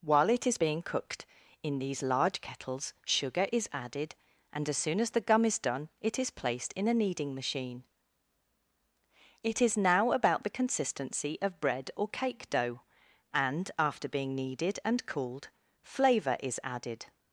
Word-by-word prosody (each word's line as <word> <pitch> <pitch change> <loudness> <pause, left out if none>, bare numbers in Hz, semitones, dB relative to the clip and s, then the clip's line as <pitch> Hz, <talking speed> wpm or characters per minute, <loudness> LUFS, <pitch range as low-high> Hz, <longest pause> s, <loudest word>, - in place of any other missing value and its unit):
While 150 +4 +6
it 245 +2 +2
is 245 - +3
being 160 -1 +1
cooked - - -5 0.3
in 140 -3 -3
these 135 0 -3
large 130 +9 +2
kettles 130 +2 -7
sugar 175 +8 +2
is 235 -2 +1
added, 140 +3 -5 0.4
and 150 0 -3
as 145 - 0
soon 165 +6 +1
as 230 - +1
the 235 - +2
gum 220 +1 +5
is 225 - +3
done 135 +4 -2
it 220 +4 -1
is 255 - 0
placed 120 0 -3
in 195 +3 -1
a 235 - +4
kneading 175 -11 0
machine. 130 -2 -4 1.6
It 225 +2 0
is 235 -3 +5
now 200 +4 +5
about 255 - +4
the 210 - -3
consistency 145 - -1
of 195 -2 -2
bread 135 -2 0
or 205 - 0
cake 255 +2 -4
dough, 120 0 0 0.5
and 140 +8 +1
after 150 -3 +1
being 135 -2 -3
kneaded 135 +9 -2
and 235 +3 +1
cooled, 135 -2 -5 0.3
flavor 260 -5 +3
is 130 -3 -4
added. 120 -2 -7
155 Hz, 165 wpm, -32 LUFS, 135-220 Hz, 1.6 s, While